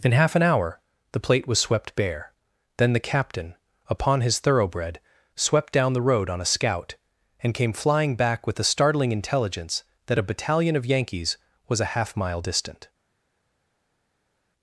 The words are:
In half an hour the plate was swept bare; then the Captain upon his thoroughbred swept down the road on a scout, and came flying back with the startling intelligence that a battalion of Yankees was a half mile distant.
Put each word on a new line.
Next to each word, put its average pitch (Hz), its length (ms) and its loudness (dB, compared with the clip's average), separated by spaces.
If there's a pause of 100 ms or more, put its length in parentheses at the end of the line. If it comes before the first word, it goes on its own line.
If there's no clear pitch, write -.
In 123 100 6
half 156 220 4
an 175 60 4
hour 120 380 2 (320)
the - 80 -4
plate 127 280 2
was 117 120 0
swept - 360 -2
bare; 87 380 -4 (440)
then 123 160 4
the 117 60 2
Captain 92 560 -4 (320)
upon 135 340 0
his 117 180 0
thoroughbred 90 600 0 (360)
swept - 380 0
down 131 200 2
the 123 80 0
road 120 280 2
on 90 100 -4
a 90 60 -6
scout, - 500 -2 (460)
and 117 120 0
came 117 200 0
flying 151 420 0
back 117 320 0
with 104 100 -4
the - 80 -4
startling 143 480 2
intelligence 104 720 -2 (220)
that 117 120 0
a 110 40 2
battalion 156 540 0
of 123 100 0
Yankees 120 520 -2 (300)
was 113 120 0
a 101 60 0 (100)
half 113 200 -2
mile 90 260 -4
distant. - 480 -6 (1800)